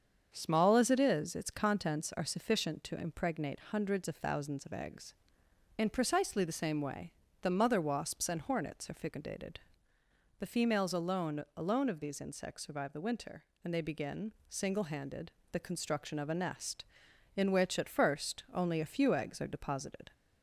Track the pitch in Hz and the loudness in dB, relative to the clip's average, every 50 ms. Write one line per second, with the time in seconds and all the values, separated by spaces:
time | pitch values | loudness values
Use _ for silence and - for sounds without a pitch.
0 | _ _ _ _ _ _ - - - - 165 160 175 196 220 240 233 233 262 247 | _ _ _ _ _ _ -14 -8 -2 2 6 8 8 10 10 8 8 8 6 6
1 | 277 262 185 147 - 175 - - - - - - - 208 208 196 - 165 151 151 | 6 4 4 4 0 -2 -4 -6 -6 -6 -4 2 2 4 4 4 2 0 0 0
2 | 160 - - - 156 - - 170 - - - - - 165 151 160 - - - 156 | -2 -4 -4 -4 -4 -4 -4 -6 0 0 2 2 2 -2 -4 -6 -8 -8 -6 -4
3 | 170 165 - - - 170 156 - 151 143 - - - - - 214 208 196 202 196 | -4 -6 -4 -2 -2 -2 0 -2 -4 -4 -4 -8 -8 -4 -2 -2 0 0 0 -2
4 | 180 - 156 - - 147 147 147 143 147 143 135 - - - - 73 78 - - | -2 -6 -8 -4 -2 -2 -2 -2 -2 -4 -6 -6 -6 -8 -8 -6 -6 -8 -10 -14
5 | - - - _ _ _ _ _ _ _ _ _ _ _ - - 220 208 - - | -18 -18 -20 _ _ _ _ _ _ _ _ _ _ _ -4 -2 -2 0 2 0
6 | 240 - - 370 381 - - 208 180 160 160 - 175 156 151 151 143 135 - - | 0 4 4 2 2 2 0 0 0 0 0 -2 0 0 0 0 0 -2 -4 -6
7 | 175 170 _ _ _ _ _ _ - 185 180 190 226 240 240 190 156 147 143 143 | -10 -12 _ _ _ _ _ _ -2 0 4 4 4 4 4 2 2 2 0 0
8 | 160 - - _ - - 170 165 139 - 262 226 147 - - _ - - - - | -2 -4 -4 _ -4 -2 -2 -4 -2 0 0 0 0 -4 -8 _ -10 -12 -10 -8
9 | - 165 - - 151 - - - - - - - - _ _ _ _ _ _ _ | -8 -8 -8 -6 -8 -8 -8 -8 -10 -12 -12 -16 -20 _ _ _ _ _ _ _
10 | _ _ _ _ _ _ _ _ 202 - - 240 233 233 220 202 196 175 180 175 | _ _ _ _ _ _ _ _ -10 -2 0 2 2 4 4 4 2 2 0 0
11 | 170 175 190 190 170 156 147 147 - _ _ - 160 180 226 262 285 254 180 147 | 0 0 0 0 0 -2 -2 -4 -6 _ _ -4 0 0 2 2 2 0 0 -2
12 | 151 147 139 - 135 143 143 - - - - - - - 143 147 139 139 - 147 | -4 -6 -6 -6 -8 -10 -8 -8 -10 -10 -10 -10 -12 -8 -6 -6 -6 -6 -6 -4
13 | 165 233 240 - - - - 165 _ _ _ _ _ 175 170 165 160 160 151 - | -2 -2 -2 -2 -6 -14 -14 -16 _ _ _ _ _ -2 -2 -2 -2 -4 -4 -4
14 | 147 143 143 156 196 220 - - _ - - - - 190 190 208 202 147 151 143 | -4 -4 -4 -4 -6 -8 -10 -12 _ -10 -6 -2 0 0 0 0 -2 -2 -4 -6
15 | 139 139 - - 170 - _ _ _ _ - 170 - - 175 - - - 156 143 | -6 -6 -6 -8 -8 -10 _ _ _ _ -6 -6 -4 -4 -6 -6 -2 -2 -2 -2
16 | - - 156 151 147 147 160 175 - 127 131 - - - - - - - - - | -2 -4 -4 -4 -2 -2 -2 -2 -2 -2 -4 -6 -8 -8 -8 -10 -14 -20 -20 -20
17 | - - - - _ _ _ 196 196 196 190 185 185 180 - - - - - - | -20 -20 -20 -20 _ _ _ 2 2 4 6 4 4 4 2 -2 -2 -2 2 4
18 | 254 160 143 - - - - - - - - 180 180 175 165 160 156 - - - | 4 4 4 0 -4 -8 -8 -10 -14 -6 -2 0 0 2 2 0 -2 -2 2 2
19 | 277 262 175 135 - - - - - 139 143 - - - 143 135 147 - - - | 4 4 4 4 0 -4 -6 -6 -6 -6 -6 -6 -4 -4 -4 -4 -4 -8 -12 -12
20 | - - _ _ _ _ _ _ | -16 -20 _ _ _ _ _ _